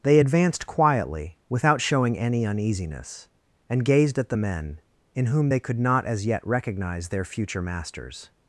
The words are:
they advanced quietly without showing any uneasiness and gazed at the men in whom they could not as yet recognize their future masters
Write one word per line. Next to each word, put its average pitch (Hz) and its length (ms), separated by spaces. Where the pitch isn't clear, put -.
they 147 160
advanced 160 480
quietly 85 720
without 131 340
showing 123 360
any 117 280
uneasiness 95 800
and 123 160
gazed 139 340
at 127 120
the 120 60
men 82 480
in 127 100
whom 143 240
they 135 120
could 120 200
not 123 260
as 104 200
yet 110 200
recognize 95 640
their 95 160
future 98 360
masters 87 680